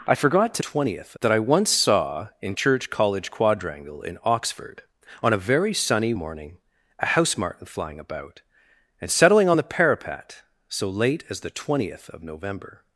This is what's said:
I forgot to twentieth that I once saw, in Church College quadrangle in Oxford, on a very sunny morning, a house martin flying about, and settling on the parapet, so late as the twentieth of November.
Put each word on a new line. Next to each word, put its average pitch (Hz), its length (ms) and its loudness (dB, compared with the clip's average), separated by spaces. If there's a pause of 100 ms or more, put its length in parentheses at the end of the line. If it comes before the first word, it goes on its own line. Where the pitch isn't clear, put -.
I 131 80 4
forgot 185 400 2
to - 80 -4
twentieth 123 640 -4
that 117 100 2
I 110 80 6
once 147 320 2
saw, 85 580 0 (140)
in 98 140 -6
Church 131 320 0
College 101 420 0
quadrangle 80 720 -2
in 87 240 -10
Oxford, - 580 -2 (400)
on 117 80 4
a 107 60 4
very 139 360 0
sunny 113 400 0
morning, 78 460 -8 (400)
a - 80 0
house 160 320 0
martin - 280 -6
flying 78 320 -8
about, 73 440 -12 (580)
and 95 100 -10
settling 190 380 6
on 165 80 6
the 156 80 2
parapet, - 800 -2 (240)
so - 220 -6
late 117 400 -2
as 98 120 -10
the 85 100 -10
twentieth 127 580 -6
of 80 160 -18
November. 87 580 -10 (140)